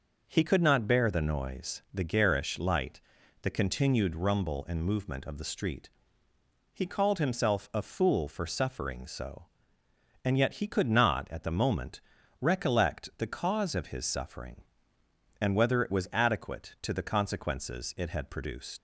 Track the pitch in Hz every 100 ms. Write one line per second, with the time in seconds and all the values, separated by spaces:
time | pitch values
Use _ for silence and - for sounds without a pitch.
0 | _ _ _ - 151 185 165 135 107 123
1 | 117 85 78 73 65 65 - - _ -
2 | 85 110 98 71 - - 90 82 65 -
3 | _ _ _ _ 98 - 98 - 139 123
4 | 98 80 95 101 80 71 85 82 87 104
5 | - 67 69 73 78 - 98 67 - _
6 | _ _ _ _ _ _ _ - 185 -
7 | 202 196 143 120 113 101 - 107 - -
8 | 185 107 73 - 82 - 131 - 69 64
9 | 64 - 67 - - _ _ _ _ _
10 | _ _ 127 135 135 - 208 - 135 113
11 | 110 65 - 80 - 85 131 85 62 -
12 | _ _ _ _ 139 185 147 117 87 -
13 | - - 110 - 175 214 190 98 - 65
14 | - - 65 - 62 - - _ _ _
15 | _ _ _ _ 104 98 117 123 - 95
16 | 92 101 117 107 - 58 - - - -
17 | - 107 101 101 - 67 - 62 - -
18 | 87 80 69 - 67 58 - -